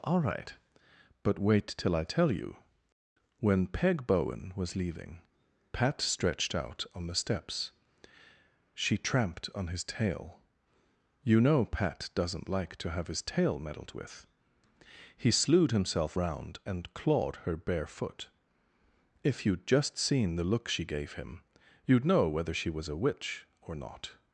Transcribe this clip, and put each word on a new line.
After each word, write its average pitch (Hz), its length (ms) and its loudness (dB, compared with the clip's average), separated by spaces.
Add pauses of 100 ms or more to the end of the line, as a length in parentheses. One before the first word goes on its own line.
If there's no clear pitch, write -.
"All 180 160 2
right. - 340 -2 (680)
But 101 140 2
wait 104 300 4
till - 280 0
I 80 80 0
tell 165 280 2
you. 53 260 -6 (840)
When 95 280 4
Peg 170 400 0
Bowen 71 480 0
was 92 200 -4
leaving 87 460 -6 (500)
Pat 131 300 0
stretched - 520 -2
out 69 320 -6 (100)
on 87 120 -6
the 87 80 -8
steps. - 560 -4 (1000)
She - 240 0
tramped - 580 0
on 98 120 -4
his 85 180 -6
tail. - 560 -4 (840)
You 110 160 6
know 135 240 6
Pat - 500 -4
doesn't 85 360 -2
like 92 280 -4
to - 120 -6
have 85 180 -4
his 82 140 -6
tail 156 360 0
meddled 76 360 -10
with. - 340 -14 (880)
He - 160 2
slewed 156 400 4
himself 90 460 0
round 82 500 -2
and 90 280 -6
clawed 120 500 0
her 82 120 -2
bare 80 300 -2
foot. - 440 -10 (960)
If 139 220 0
you'd 92 220 2
just 143 300 4
seen 98 400 2
the 85 60 0
look 104 260 0
she - 160 -2
gave 73 280 -6
him 71 280 -12 (440)
you'd 127 200 4
know 151 240 4
whether 82 240 0
she - 160 -2
was 78 180 -6
a 76 80 -4
witch - 500 -4 (160)
or 82 140 -10
not. - 380 -12 (200)